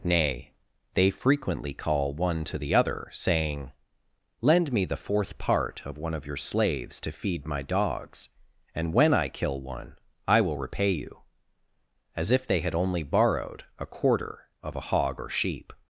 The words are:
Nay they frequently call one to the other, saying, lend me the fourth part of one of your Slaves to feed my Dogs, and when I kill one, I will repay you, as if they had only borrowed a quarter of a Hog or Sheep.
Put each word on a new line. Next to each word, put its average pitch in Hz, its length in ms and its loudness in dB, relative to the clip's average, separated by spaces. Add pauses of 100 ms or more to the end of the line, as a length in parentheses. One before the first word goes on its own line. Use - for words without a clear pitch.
Nay 78 440 0 (460)
they 95 160 6
frequently 90 640 0
call 71 400 0
one 82 300 0
to 78 140 -4
the 73 180 0
other, 78 380 2
saying, 76 580 0 (720)
lend 151 320 4
me 104 100 4
the 78 140 -2
fourth 104 400 -2
part 80 480 0
of 71 120 -8
one 80 160 -4
of 78 120 -4
your 71 100 -6
Slaves 76 640 0
to 95 140 -4
feed 82 340 -4
my 73 140 -2
Dogs, 80 640 -2 (480)
and 82 180 0
when 143 200 6
I 76 160 2
kill 69 320 -2
one, 62 340 -10 (320)
I 113 140 6
will 82 160 0
repay 69 340 0
you, 80 300 -4 (960)
as 85 160 2
if 127 160 2
they 90 140 2
had 82 120 -2
only 87 300 0
borrowed 78 640 0 (120)
a - 80 -6
quarter - 600 -2 (180)
of 78 120 -6
a 69 120 -6
Hog 69 340 2
or 58 100 -8
Sheep. - 440 -4 (240)